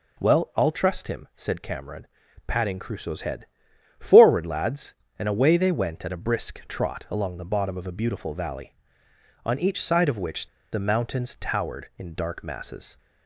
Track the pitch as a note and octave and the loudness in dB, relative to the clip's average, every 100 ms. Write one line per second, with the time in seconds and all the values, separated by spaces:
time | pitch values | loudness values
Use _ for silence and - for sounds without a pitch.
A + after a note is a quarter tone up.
0 | _ _ G#2 D3 - - C3+ - F#3 - | _ _ 4 4 2 0 0 2 0 0
1 | - C#2+ - - - E2+ - D2+ C#2 D2 | -6 -8 -10 -10 -6 -4 -6 -8 -8 -14
2 | - _ _ - - A#2+ G#2+ F#2+ - G#2 | -16 _ _ -16 -4 -2 -2 -4 -8 -8
3 | - D#2 F2 B1+ - _ _ _ _ _ | -6 -6 -6 -8 -12 _ _ _ _ _
4 | - G#3 G#3+ G2 E2 D2+ F#2 C#3+ - _ | 8 10 12 6 -2 -2 -2 -4 -10 _
5 | _ - G#2 G#2 C#3 E3+ F#3 D3 F2+ E2 | _ -6 -2 2 4 4 2 0 -2 -4
6 | E2+ F2 A2+ A#2 - - - - F#2 - | -8 -4 -2 -2 -4 -10 -12 -4 -4 -4
7 | - G#2+ G2 F2 F2 G2+ F#2+ F#2 F2+ F2+ | -6 -4 -2 -6 -2 -2 0 -4 -8 -4
8 | A2+ F#2 E2 D#2 E2 C#2 C2 _ _ _ | -2 -2 -6 -4 -4 -6 -12 _ _ _
9 | _ _ _ _ - - F#3 F#3 - E3+ | _ _ _ _ -4 0 0 0 0 2
10 | E3 A2+ F2 - - _ _ G#2+ G2 A2 | 2 0 -4 -6 -10 _ _ -4 0 0
11 | A#2+ B2+ B2 - - G#2+ E2+ C2 - - | 0 -4 -6 -6 -4 -2 -4 -8 -12 -12
12 | F2 E2 E2+ - D#2+ A#1 - G1+ - - | -10 -4 -4 -6 -8 -10 -10 -12 -14 -20
13 | _ _ | _ _